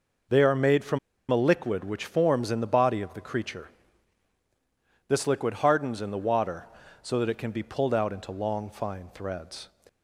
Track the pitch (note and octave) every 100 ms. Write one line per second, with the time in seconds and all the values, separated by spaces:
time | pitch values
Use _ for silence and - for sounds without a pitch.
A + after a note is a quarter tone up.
0 | _ _ _ C3 C#3 C3+ C3+ C#3+ - C#3
1 | _ _ - B2 C3+ F3 B2 F#2+ F#2+ G#2+
2 | - E3 E3 B2+ A2+ A2+ A2+ B2+ B2+ A2+
3 | G2 G#2+ - B2 A2 F#2 - _ _ _
4 | _ _ _ _ _ _ _ _ _ _
5 | _ C3+ - C3+ A#2+ A2 D3 D3+ C#3 A2
6 | G#2 G2+ G#2+ A#2 G2+ E2 - - - -
7 | - B2 A2+ A2+ A#2 A2 G#2 - C3+ A#2
8 | G#2+ G2 G2+ F#2+ G#2+ G#2+ G#2 - G#2 F#2+
9 | F2 - G2 F2+ D#2+ - - _ _ _